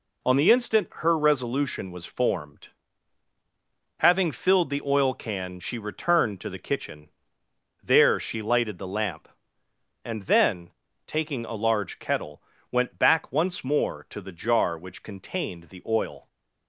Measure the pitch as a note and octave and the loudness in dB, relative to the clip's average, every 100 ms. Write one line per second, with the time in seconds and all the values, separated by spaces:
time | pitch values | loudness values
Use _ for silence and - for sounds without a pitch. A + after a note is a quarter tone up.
0 | _ _ C3 C3 E3 B3 A#3 A3 F#3 - | _ _ 2 4 6 4 4 0 0 -2
1 | E3 E3 D3+ C#3 A#2+ C3 C#3 - F#2+ F2+ | 0 4 4 2 0 -2 -2 -4 -6 -8
2 | - - B2 F#2 D2 D2 - _ _ _ | -10 0 2 2 -4 -16 -20 _ _ _
3 | _ _ _ _ _ _ _ _ _ _ | _ _ _ _ _ _ _ _ _ _
4 | E3 F3+ F3 - F#3 F#3+ D3+ C#3+ C#3 C#3 | 2 4 0 0 2 4 2 -2 0 2
5 | C3+ B2+ A2+ G2+ F#2 F2+ - A#2+ G#2 - | 2 0 -4 -4 -4 -8 -8 -6 -6 -4
6 | - E3+ A#2+ G2 G#2 F#2 - C#3 - D#2 | 2 2 2 -2 -6 -8 -4 -4 -4 -14
7 | D2+ _ _ _ _ _ _ _ F#2+ C3+ | -16 _ _ _ _ _ _ _ 2 4
8 | C#3+ G2 - A2+ G#2+ A#2+ A2 F2+ F#2 G2+ | 4 2 -4 -6 0 0 0 -4 -4 -2
9 | G#2 D#2 _ _ _ _ _ _ _ _ | -4 -6 _ _ _ _ _ _ _ _
10 | B2+ A2+ F#2+ A3 E3 F2+ E2+ _ _ _ | -8 -6 2 2 2 -2 -12 _ _ _
11 | - D#3 D#3 C3 A#2 G#2+ A2+ G#2+ G2 - | -6 -4 -4 -6 -4 0 2 2 -2 -8
12 | - C#3 D#2+ D2 _ _ _ B2 B2 _ | -4 -2 -4 -12 _ _ _ -2 -2 _
13 | B2+ D#3+ - C#3 F3+ - - D3 G#2 D2+ | 2 2 0 0 0 -2 0 0 0 -4
14 | - G#2+ F#2+ E2+ G#2+ A#2 F#2 E2 F#2 - | -8 -8 -8 -6 2 2 2 -2 -8 -10
15 | - G2 - F#3 C3 F2 E2+ F#2 - A2+ | -10 -10 -6 -4 -4 -6 -12 -12 0 0
16 | F2+ C#2+ _ _ _ _ | 0 -8 _ _ _ _